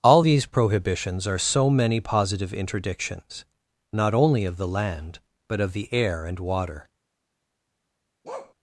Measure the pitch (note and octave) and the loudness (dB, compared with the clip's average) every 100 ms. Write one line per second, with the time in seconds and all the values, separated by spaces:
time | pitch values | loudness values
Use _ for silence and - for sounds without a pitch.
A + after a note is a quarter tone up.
0 | A#2 D#3+ D#3+ D3 - - A2+ G#2 G2+ A2 | 8 8 6 2 2 0 2 2 0 -4
1 | G2 F#2 G2 F#2 - C#3 C#3 C3+ A#2 A2+ | -4 -4 -4 -2 0 2 2 2 2 0
2 | - A2 G2 G2 F#2 - F#2+ G#2 F#2 F2 | 0 0 0 -2 -6 -6 -6 -4 -6 -6
3 | - F2+ _ - - _ _ _ _ G#2+ | -8 -10 _ -20 -20 _ _ _ _ -2
4 | G#2+ A2+ D#3 C3 F#2+ F2 F#2 F#2+ G#2 E2 | 2 4 4 4 0 -4 -4 -2 -4 -6
5 | D#2+ - _ _ _ G#2 G2 F#2 - A#2+ | -12 -16 _ _ _ -4 -4 -4 -4 -2
6 | A2 E2 E2 F2+ F2+ F#2 F2 D2+ - _ | -2 -4 -6 -8 -4 -4 -4 -10 -18 _
7 | _ _ _ _ _ _ _ _ _ _ | _ _ _ _ _ _ _ _ _ _
8 | _ _ - - - _ | _ _ -14 -14 -14 _